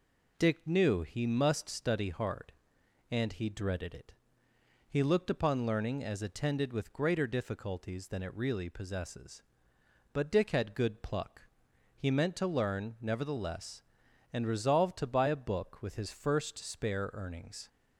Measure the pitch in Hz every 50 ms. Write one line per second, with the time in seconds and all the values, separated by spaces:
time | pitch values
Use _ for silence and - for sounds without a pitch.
0 | _ _ _ _ _ _ _ _ 165 170 151 - _ 156 165 185 190 147 104 87
1 | 82 - - 117 117 117 117 120 139 151 156 - - - - - _ 127 113 104
2 | 104 95 82 - 113 95 - - - - _ _ _ _ _ _ _ _ _ _
3 | _ _ 120 117 113 107 - - 110 110 104 - 101 95 92 90 90 87 - -
4 | - - - _ _ _ _ _ _ _ _ _ _ _ _ _ _ _ - 143
5 | 135 139 170 180 180 - 190 - - 151 139 127 120 113 110 107 107 117 131 143
6 | 107 101 104 101 107 98 _ - 143 147 143 139 139 127 123 110 - - _ -
7 | 143 160 175 165 147 117 110 123 - - 107 - - 104 95 87 - - 92 92
8 | 95 - - 92 92 92 - 104 120 135 123 95 90 87 _ - 101 90 98 92
9 | 85 - - - 62 - - - _ _ _ _ _ _ _ _ _ _ _ _
10 | _ _ _ 143 147 151 - 214 214 - - 131 113 107 107 - 123 113 107 -
11 | - - 107 95 - - _ - - _ _ _ _ _ _ _ _ _ _ _
12 | - 139 135 139 156 185 180 - 185 185 165 135 110 101 98 98 104 113 113 113
13 | 117 110 110 117 143 143 147 120 95 85 82 85 - - - - _ _ _ _
14 | _ _ _ _ _ _ - 120 117 113 113 107 107 135 143 160 185 185 - -
15 | - 123 123 127 131 143 151 139 123 - 101 87 90 - - - - 98 - -
16 | 104 - - - - 143 143 151 - - - - - - - - - 110 98 98
17 | 98 - - 104 95 90 82 85 87 95 - - - - _ _ _ _ _